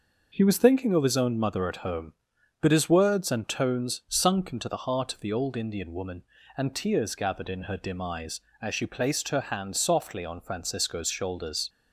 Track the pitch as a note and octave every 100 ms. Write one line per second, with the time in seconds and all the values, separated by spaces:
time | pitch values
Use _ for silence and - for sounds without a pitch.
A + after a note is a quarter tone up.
0 | _ _ _ - G3 F#3+ A#3+ C4 A#3 F3
1 | C3+ B2 B2 A2+ G#2+ G2 F#2 - F#2 E2+
2 | D#2+ _ _ _ _ _ D#3 D#3 D3 F3
3 | G3+ G3+ - A#2+ G#2 - C3 B2 B2 -
4 | _ - F#3 F#3+ F#3 A#2+ A#2 G2+ - C3
5 | B2+ - G#2 A2 C#3 B2 A2 G#2 E2+ E2+
6 | F#2 F#2 _ _ - - C3+ - G#3 G3
7 | G#2+ - G2 F#2 F#2 F#2 F2+ F#2+ F#2+ F2+
8 | F2+ E2 E2 - _ _ A2 - A2+ -
9 | B2+ D3+ - C#3+ - G#2+ G2 F#2+ - D#3+
10 | - G2 E2+ F2 - F2+ E2 G2 - E2+
11 | E2 - F#2 F2+ E2 D2+ - _ _